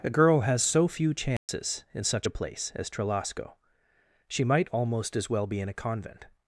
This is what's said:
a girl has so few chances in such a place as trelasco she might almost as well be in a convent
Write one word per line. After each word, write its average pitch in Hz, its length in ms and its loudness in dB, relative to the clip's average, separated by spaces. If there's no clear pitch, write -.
a - 60 -2
girl 156 300 6
has 123 240 2
so 165 240 4
few 156 260 0
chances - 720 -4
in 104 100 -6
such 110 240 0
a 107 60 2
place - 460 -6
as - 120 -4
trelasco - 680 -4
she 139 160 0
might 143 240 4
almost 117 480 -2
as 101 120 -2
well 104 200 0
be 101 100 -2
in 98 100 -2
a 98 60 -8
convent - 540 -8